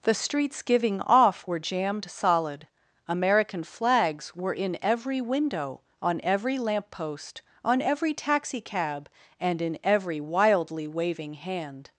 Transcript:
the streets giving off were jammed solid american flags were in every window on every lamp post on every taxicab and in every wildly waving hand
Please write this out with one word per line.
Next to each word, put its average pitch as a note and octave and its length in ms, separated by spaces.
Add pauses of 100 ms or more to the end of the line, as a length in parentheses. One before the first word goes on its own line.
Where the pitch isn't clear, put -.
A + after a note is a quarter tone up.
the A3 100
streets C#4+ 480
giving A3 400
off A#3 460
were E3+ 140
jammed F#3+ 500
solid D#3+ 580 (400)
american F#3 560
flags G3+ 720
were F3+ 180
in F#3 280
every A#3+ 400
window A3+ 600 (200)
on E3+ 220
every G#3 340
lamp G#3+ 320
post - 520 (220)
on B3+ 180
every D4 320
taxicab G3+ 960 (300)
and F3 220
in E3 220
every F#3 360
wildly D#3+ 680
waving D#3+ 460
hand D3 540 (100)